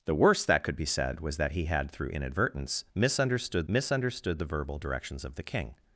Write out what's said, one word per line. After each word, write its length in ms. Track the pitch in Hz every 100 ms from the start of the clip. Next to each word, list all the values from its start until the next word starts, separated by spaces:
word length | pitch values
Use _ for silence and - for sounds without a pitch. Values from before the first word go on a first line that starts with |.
The 100 | -
worst 320 | 78 165 202 -
that 160 | 78
could 120 | -
be 100 | 76
said 340 | 78 - 65 64
was 180 | 80 73
that 140 | 73
he 140 | 78
had, 260 | 80 78 69
through 180 | - 67
inadvertence, 760 | 76 65 69 113 - 67 - -
misunderstood 720 | 95 127 - 131 123 - 90 82
misunderstood 720 | 113 135 135 123 - 92 82
the 80 | 80
verbal 320 | 78 71 71
directions 460 | 71 64 - 69
of 120 | 69 67
the 60 |
King. 320 | - 113 62 - _